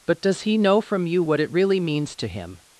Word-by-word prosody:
But 170 0 +1
does 195 0 0
he 215 0 0
know 205 0 +4
from 200 -5 -2
you 175 +1 +1
what 155 -2 0
it 155 - -1
really 190 +3 +2
means 150 -4 -3
to 115 - -6
him? 95 -2 -13
170 Hz, 260 wpm, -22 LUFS, 150-195 Hz, -, know